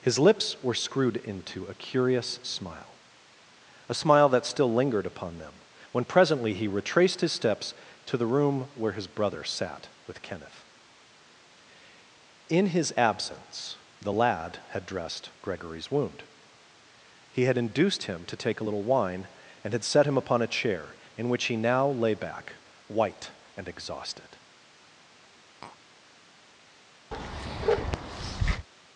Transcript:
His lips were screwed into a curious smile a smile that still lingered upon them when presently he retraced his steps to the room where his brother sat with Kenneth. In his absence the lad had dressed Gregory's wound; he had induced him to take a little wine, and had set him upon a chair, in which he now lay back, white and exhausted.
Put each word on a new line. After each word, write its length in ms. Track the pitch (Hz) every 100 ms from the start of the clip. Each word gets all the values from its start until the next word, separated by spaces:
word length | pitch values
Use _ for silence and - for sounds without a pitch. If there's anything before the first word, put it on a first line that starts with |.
His 160 | 127 123
lips 400 | 165 220 - -
were 100 | 127
screwed 440 | 110 - 135 127 107
into 480 | 110 98 - 95
a 100 | 92
curious 640 | 92 - 131 127 127 113 -
smile 440 | - - 92 78 - - - - - - - - - - -
a 180 | 120
smile 240 | 160 147 143
that 160 | 127
still 280 | - - 131
lingered 320 | 113 139 107
upon 320 | 90 - 90 82
them 180 | 78 - - - -
when 140 | 123
presently 480 | 120 180 180 143 113
he 140 | 95 107
retraced 520 | 98 - 175 180 -
his 140 | 170
steps 400 | - 117 101 - - - -
to 100 | -
the 100 | 127
room 440 | 117 135 143 139 127
where 200 | - 110
his 120 | 98
brother 380 | 92 - 104 80
sat 460 | 76 - 90 71 - - -
with 140 | 98
Kenneth. 420 | - 87 71 - - - - - - - - - - - - - - - - - - - -
In 200 | 165 196
his 260 | 170 143 -
absence 840 | 117 101 - - - - - - - -
the 140 | 101
lad 480 | 101 120 92 85 - -
had 160 | 98 90
dressed 440 | 92 80 - - -
Gregory's 480 | - 87 85 82 -
wound; 340 | 143 110 - - - - - - - - - - - -
he 140 | - 127
had 120 | 120
induced 460 | 117 101 196 -
him 200 | - 85 87
to 100 | -
take 240 | 117 104
a 40 |
little 220 | 110 104
wine, 440 | 104 131 95 90 95 - - -
and 80 | 104
had 140 | 113 -
set 200 | 147 143
him 120 | 135
upon 240 | - 120
a 60 | 113
chair, 480 | - 120 87 73 - - -
in 140 | 120
which 160 | 123 -
he 100 | 113
now 320 | 113 127 139
lay 260 | 131 113
back, 420 | 107 85 - - - - - -
white 440 | 107 104 - - - - -
and 100 | 90
exhausted. 680 | - - 73 - - - - - - - - - - - - - - - - - - - - - - - - - - - - - - - - - - - - 403 - - - - - - - - - - - -